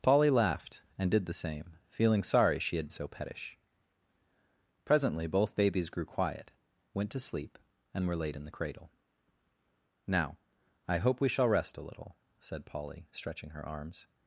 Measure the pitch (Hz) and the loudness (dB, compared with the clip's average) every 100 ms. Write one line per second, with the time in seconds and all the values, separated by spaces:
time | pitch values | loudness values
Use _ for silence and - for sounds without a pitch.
0 | - 143 151 127 101 76 - - _ - | 6 6 6 6 4 0 -6 -20 _ -2
1 | 95 104 87 85 80 76 82 82 _ - | 2 2 2 -2 -2 -6 -10 -18 _ 0
2 | 113 107 - 123 101 73 - 82 76 - | 2 4 4 4 4 2 0 -2 -4 -6
3 | 71 - 73 - - - _ _ _ _ | -8 -6 -10 -8 -16 -18 _ _ _ _
4 | _ _ _ _ _ _ _ _ - 151 | _ _ _ _ _ _ _ _ 2 2
5 | 131 80 80 95 107 - 101 92 82 - | 4 -2 0 0 0 2 2 2 -2 -4
6 | 80 - 87 73 - _ _ _ _ 101 | -4 -2 -2 -4 -14 _ _ _ _ -4
7 | 104 131 - 78 - - _ _ _ 95 | -4 -4 -4 -6 -8 -14 _ _ _ -2
8 | 90 85 78 71 76 - 76 - 78 _ | -2 0 -2 -4 -10 -6 -8 -8 -18 _
9 | _ _ _ _ _ _ _ _ _ _ | _ _ _ _ _ _ _ _ _ _
10 | - 92 73 78 _ _ _ _ - 87 | 0 0 0 -6 _ _ _ _ -4 0
11 | 110 127 135 - 123 98 - - 76 82 | 2 2 0 2 2 2 0 -10 -12 -14
12 | - - _ _ - 78 - 78 73 76 | -18 -18 _ _ -10 -10 -8 -8 -8 -12
13 | 80 - - 78 78 78 73 76 78 - | -14 -10 -8 -10 -12 -10 -8 -8 -10 -12
14 | - _ | -18 _